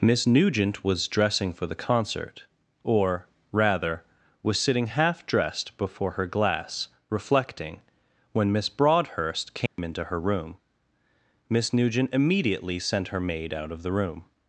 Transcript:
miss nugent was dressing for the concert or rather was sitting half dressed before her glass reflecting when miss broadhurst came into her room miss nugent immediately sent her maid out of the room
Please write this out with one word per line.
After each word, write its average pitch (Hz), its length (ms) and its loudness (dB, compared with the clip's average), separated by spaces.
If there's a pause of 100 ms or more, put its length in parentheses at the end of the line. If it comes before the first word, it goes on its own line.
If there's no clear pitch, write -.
miss 117 220 4
nugent 120 580 4
was 95 240 0
dressing 104 460 0
for 87 140 -6
the 85 80 -6
concert - 720 -2 (380)
or 95 440 2 (240)
rather 90 520 2 (380)
was 104 160 0
sitting 120 300 0
half 156 400 -2
dressed - 500 -2
before 95 360 -4
her 92 140 -2
glass 87 640 -2 (220)
reflecting 104 720 -2 (500)
when 104 180 4
miss 104 200 0
broadhurst 147 840 0
came - 320 -2
into 82 220 -6
her 87 120 -4
room 87 380 -2 (960)
miss 117 240 0
nugent 123 400 2
immediately 131 680 0
sent 95 280 -2
her 95 120 -4
maid 82 320 -4
out 78 200 -6
of 82 100 -10
the 90 100 -2
room 90 320 -2 (240)